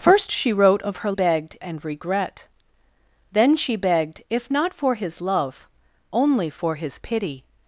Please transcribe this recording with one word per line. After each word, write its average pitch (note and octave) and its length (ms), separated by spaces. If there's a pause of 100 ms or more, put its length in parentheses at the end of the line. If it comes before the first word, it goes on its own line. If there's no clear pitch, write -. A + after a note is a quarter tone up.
First G4 300
she - 200
wrote G3 300
of G3+ 160
her G#3+ 140
begged E3 520
and E3 200
regret. E3 600 (840)
Then C4 260
she A#3+ 180
begged, F3 540
if A#3+ 220
not D4+ 200
for C4 220
his G3+ 260
love, E3+ 480 (460)
only A#3+ 380
for D#3+ 240
his D3 240
pity. F3+ 480 (220)